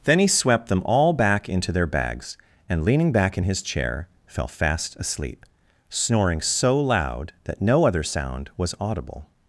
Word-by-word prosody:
Then 150 +5 +5
he 200 - +6
swept 125 - +4
them 95 -3 0
all 145 +9 +4
back 100 -9 +1
into 90 -1 -2
their 85 -1 0
bags, 60 -5 -5 0.3
and 80 -3 -1
leaning 155 - +3
back 95 -4 +1
in 90 - -1
his 95 -1 -1
chair 75 -2 -4 0.2
fell - - -7
fast 80 +2 -2
asleep, - - -6 0.4
snoring 95 -9 +1
so 130 - +3
loud 85 - -1
that - - -8
no 135 +11 +4
other 80 -4 +1
sound 70 -3 -6
was 90 -1 -3
audible. 100 -7 -7
95 Hz, 170 wpm, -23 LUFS, 80-120 Hz, 0.4 s, he